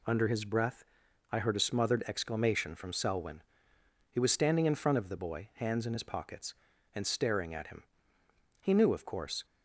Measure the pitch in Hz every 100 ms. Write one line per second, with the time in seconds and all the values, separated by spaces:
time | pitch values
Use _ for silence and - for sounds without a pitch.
0 | - 113 110 113 104 110 117 - - _
1 | _ _ _ 110 107 101 - 123 113 120
2 | - - - 110 117 107 80 80 92 -
3 | 110 95 82 78 - _ _ _ _ _
4 | _ 123 123 - 151 165 160 147 147 139
5 | 92 90 90 78 104 - 113 117 113 113
6 | - 92 - 87 - - _ _ _ 107
7 | 101 - 127 101 85 80 - - - _
8 | _ _ _ _ _ _ - 196 214 92
9 | - 92 76 - - _